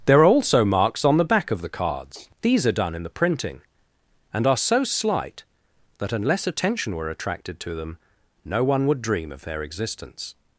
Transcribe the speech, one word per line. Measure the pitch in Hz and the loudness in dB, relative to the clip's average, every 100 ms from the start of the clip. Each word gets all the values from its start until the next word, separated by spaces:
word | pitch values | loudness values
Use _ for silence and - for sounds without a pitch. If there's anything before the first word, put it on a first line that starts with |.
| - | 6
There | 139 | 8
are | |
also | 165 277 - 131 | 8 6 4 4
marks | 104 95 107 - | 4 4 2 2
on | 147 156 | 2 2
the | |
back | 170 220 - | 2 0 0
of | 95 | -6
the | 82 | -6
cards; | - 87 67 65 - - _ | -4 -4 -4 -10 -20 -20 _
these | - 254 123 | 0 2 2
are | 107 | 0
done | 87 | -2
in | 82 | -4
the | 85 - | -8 -2
printing, | 175 165 82 67 _ _ _ _ _ _ _ | 0 0 -6 -10 _ _ _ _ _ _ _
and | 107 127 | 0 2
are | 131 | 2
so | - 240 | 2 2
slight | 269 - 214 170 65 - _ _ _ _ _ _ | 0 -2 -2 -2 -4 -14 _ _ _ _ _ _
that, | 101 | -4
unless | 110 110 190 - | -2 0 -2 -4
attention | - 185 226 - 85 | -2 -4 -2 -4 -4
were | 80 | -6
attracted | 82 - 85 - 82 | -6 -6 -6 -10 -10
to | 92 | -8
them, | 82 80 82 _ _ _ _ | -6 -8 -12 _ _ _ _
no | 76 104 | -6 -2
one | 127 135 135 | 0 2 0
would | 139 | 0
dream | 110 95 80 | -2 -2 -4
of | 69 | -10
their | - 78 | -8 -8
existence." | 76 82 110 - 65 - - - _ | -8 -6 -8 -8 -14 -14 -16 -18 _